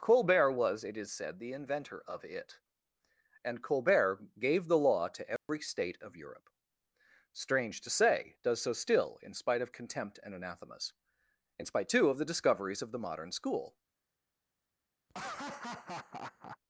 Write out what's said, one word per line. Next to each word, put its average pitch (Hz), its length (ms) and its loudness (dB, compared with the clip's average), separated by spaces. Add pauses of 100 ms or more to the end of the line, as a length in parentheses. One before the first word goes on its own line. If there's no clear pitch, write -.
Colbert 180 520 6
was, 110 300 2
it 104 140 -6
is 104 140 -6
said, 87 280 -8
the 120 140 -8
inventor 139 480 -6
of - 240 -10
it; - 340 -10 (880)
and 120 160 -4
Colbert 120 760 2
gave 156 280 2
the 165 100 4
law 113 300 4
to - 220 -10
every 147 320 -6
state - 400 -4
of - 140 -16
Europe. 71 340 -16 (840)
Strange 123 480 -2
to - 100 -14
say, - 500 4
does 120 180 2
so 123 140 -2
still, 113 480 2
in 104 140 -16
spite 120 260 0
of 123 100 -6
contempt 117 520 -8
and 104 100 -12
anathemas, 90 600 -10 (640)
in - 80 -8
spite 101 200 0
too 226 220 6
of 131 80 2
the 147 80 -2
discoveries 101 560 0
of 117 100 -8
the 120 80 -6
modern 85 320 -6
school. - 460 -4 (3000)